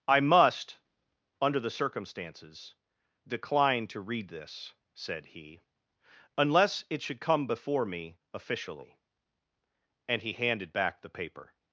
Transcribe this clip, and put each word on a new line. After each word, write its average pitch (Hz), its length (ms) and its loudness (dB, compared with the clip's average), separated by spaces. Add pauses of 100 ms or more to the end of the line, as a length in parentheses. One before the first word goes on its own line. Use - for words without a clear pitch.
"I 139 120 6
must, 147 600 4 (600)
under 139 200 2
the 117 100 -2
circumstances, 92 1040 -8 (520)
decline 127 600 2
to 107 140 -10
read 104 280 -6
this," 78 440 -14 (220)
said 80 320 -10
he, 80 320 -18 (800)
"unless 156 500 4
it 151 140 -6
should 131 180 -10
come 151 280 2
before 123 380 -2
me 87 300 -8 (180)
officially," 85 640 -10 (1120)
and 117 140 0
he 110 100 -6
handed 104 400 -2
back 95 300 -2
the 82 80 -16
paper. 78 440 -12 (200)